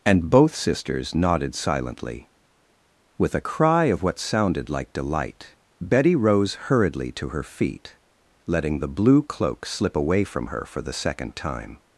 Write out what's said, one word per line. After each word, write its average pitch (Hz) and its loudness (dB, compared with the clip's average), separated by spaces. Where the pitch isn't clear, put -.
And 90 4
both 147 6
sisters - -4
nodded 80 0
silently. 60 -6
With 85 2
a 78 0
cry 160 2
of 95 0
what 90 -2
sounded 87 0
like 67 -6
delight, 71 -6
Betty 135 4
rose 104 2
hurriedly 73 0
to 69 -8
her 73 -6
feet, - -6
letting 78 0
the 71 -4
blue 117 4
cloak - -4
slip - -2
away 82 2
from 62 -6
her 58 -8
for - -8
the 64 -8
second - -6
time. 58 -8